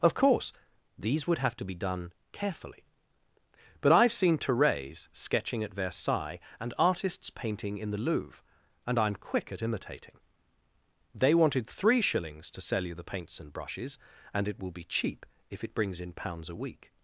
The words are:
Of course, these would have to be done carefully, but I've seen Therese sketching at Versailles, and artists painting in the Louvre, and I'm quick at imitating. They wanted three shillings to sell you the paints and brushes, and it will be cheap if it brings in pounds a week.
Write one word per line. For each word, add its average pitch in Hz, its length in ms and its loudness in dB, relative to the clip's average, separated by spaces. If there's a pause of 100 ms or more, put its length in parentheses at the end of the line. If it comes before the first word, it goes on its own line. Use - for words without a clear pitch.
Of 165 120 6
course, - 380 4 (460)
these 143 300 0
would 165 120 0
have 127 180 0
to 107 80 -6
be 92 100 -6
done 90 360 -4 (200)
carefully, - 480 -8 (1000)
but 143 100 6
I've 220 220 8
seen 170 240 4
Therese 95 760 0
sketching - 500 -2
at 101 120 -6
Versailles, 92 640 -2 (200)
and 117 180 -6
artists 180 520 0
painting 104 480 -4
in 104 140 -4
the 101 80 -2
Louvre, 113 420 -4 (440)
and 123 120 0
I'm 107 180 2
quick - 360 -4
at 95 100 -6
imitating. 104 540 -6 (1000)
They 131 200 4
wanted 151 340 4
three 240 340 2
shillings 80 500 -2
to 95 100 -10
sell 95 240 0
you 85 100 -6
the 85 80 -10
paints - 360 -8
and 76 140 -12
brushes, 95 440 -8 (360)
and 101 140 0
it 104 120 -6
will 92 120 -4
be 85 120 -10
cheap - 420 -2 (240)
if - 140 -8
it - 120 -10
brings 98 240 0
in 90 140 -8
pounds 85 360 -6
a 85 60 -8
week. 113 380 -10 (120)